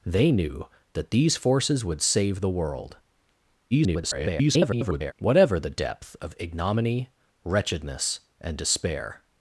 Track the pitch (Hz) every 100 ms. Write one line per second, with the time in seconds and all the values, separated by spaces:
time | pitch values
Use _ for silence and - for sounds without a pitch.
0 | 85 - 147 113 78 67 - _ _ 80
1 | 78 113 160 - 127 135 - 139 113 -
2 | - 110 101 95 98 90 78 65 62 -
3 | _ _ _ _ _ _ _ 135 127 78
4 | - - 78 - 147 151 165 120 - 71
5 | 71 - 107 156 180 87 73 69 64 -
6 | - - 80 - 82 82 87 110 117 123
7 | 127 _ _ _ 85 101 - 82 71 67
8 | - - _ _ - 73 80 - 87 73
9 | 55 - _ _